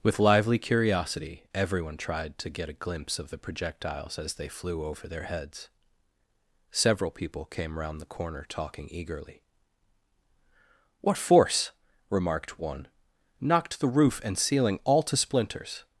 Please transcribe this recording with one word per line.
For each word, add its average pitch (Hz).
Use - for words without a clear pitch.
With 110
lively 104
curiosity 90
everyone 87
tried 78
to -
get 80
a 76
glimpse 82
of 76
the 80
projectiles -
as 78
they 73
flew 85
over 76
their 82
heads. 76
Several 98
people 80
came 80
round 78
the -
corner 80
talking 78
eagerly. 78
"What -
force!" -
remarked 87
one. 69
"Knocked 165
the 147
roof 131
and 98
ceiling 120
all 143
to -
splinters!" -